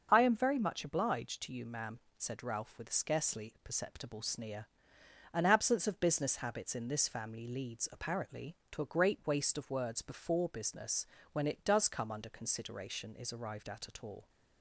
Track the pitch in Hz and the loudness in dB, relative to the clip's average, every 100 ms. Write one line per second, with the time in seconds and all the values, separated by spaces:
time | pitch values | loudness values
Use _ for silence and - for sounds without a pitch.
0 | - 214 247 226 262 285 196 - - 165 | 8 8 8 6 4 4 0 -2 -2 0
1 | 226 127 120 - - 127 117 117 110 113 | 2 0 -2 -8 -6 -6 -6 -6 -6 -8
2 | _ _ - 113 123 107 110 - 113 - | _ _ -8 -4 -2 -2 -4 -10 -2 -2
3 | - 156 156 110 110 _ - - - - | 2 2 2 -4 -8 _ -6 -6 -6 -8
4 | 123 110 - - 110 104 110 _ _ - | -10 -6 -6 -4 -6 -8 -10 _ _ -20
5 | - - - 170 175 214 - 226 220 185 | -20 -20 -6 2 6 6 6 2 2 4
6 | 175 - 139 - 123 113 92 123 117 147 | 4 4 0 -2 -4 -6 -6 -4 -2 0
7 | - 117 110 113 120 123 127 117 - - | 0 -2 -6 -8 -6 -4 -6 -6 -8 -6
8 | - 185 - 117 123 - _ - 147 165 | -4 -2 -4 -8 -10 -12 _ -6 -2 4
9 | 185 - - 147 - - - 135 120 117 | 4 4 0 2 2 -2 -2 -2 -2 -4
10 | - - - 170 175 117 107 - 107 - | -8 -10 0 2 2 -2 -6 -6 -4 -4
11 | - - - 151 147 - - 208 - - | -4 -18 -6 0 0 0 4 4 4 -2
12 | 110 107 110 - 117 - 110 107 98 - | -4 -6 -10 -8 -4 -4 -6 -8 -6 -8
13 | 110 - 120 117 113 107 - 104 - - | -8 -8 -8 -6 -6 -6 -8 -10 -10 -10
14 | 110 98 - _ _ _ | -10 -10 -14 _ _ _